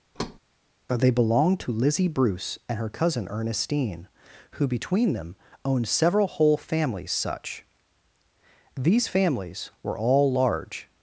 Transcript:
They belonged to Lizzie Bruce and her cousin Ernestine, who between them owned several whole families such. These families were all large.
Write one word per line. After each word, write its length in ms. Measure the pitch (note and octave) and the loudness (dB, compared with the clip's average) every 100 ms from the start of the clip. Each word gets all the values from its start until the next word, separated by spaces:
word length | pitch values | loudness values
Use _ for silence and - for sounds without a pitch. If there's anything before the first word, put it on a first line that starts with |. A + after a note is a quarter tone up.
| _ - - - _ _ _ _ _ A#2+ | _ -12 -12 -12 _ _ _ _ _ 2
They 140 | B2+ | 4
belonged 500 | A#2+ A2+ A#2 E3 F#3 | 4 4 4 2 0
to 100 | - | -2
Lizzie 380 | A2 C3 D3+ F3+ | 0 0 2 0
Bruce 500 | D3 B2 F2+ - - - | 2 0 0 -8 -12 -8
and 80 | G#2+ | -6
her 120 | A2 | -6
cousin 400 | - E3+ C3 G2 | -2 -2 0 -4
Ernestine, 760 | G#2+ A2+ A2+ - D3 A#2+ E2+ - _ - - - | -4 -4 -4 -2 -2 -2 -4 -14 _ -20 -20 -20
who 140 | - C#3 | -4 -2
between 460 | A#2+ - G3 A#3 | -2 -2 0 2
them 220 | A2 E2+ F#2 _ - | -2 -6 -14 _ -8
owned 240 | C#3 C3 A2 | -2 0 0
several 400 | - E3 G3+ G3+ | 2 2 4 0
whole 300 | - D3+ D3+ | 4 4 4
families 540 | - D#3+ D3 G2 E2+ | 0 -2 0 -4 -6
such. 520 | - F2+ - - - _ _ _ _ _ _ _ _ _ _ _ | -4 -4 -6 -10 -14 _ _ _ _ _ _ _ _ _ _ _
These 320 | - C3 A#3 - | -2 2 2 2
families 640 | F#3+ F#3 A#2+ F2+ F#2 - _ | 0 2 0 -4 -10 -14 _
were 140 | G#2+ E2+ | -6 -2
all 340 | A2+ C#3 C#3+ | 2 4 4
large. 580 | B2+ C3 E2 - - - _ | 2 2 0 -4 -14 -16 _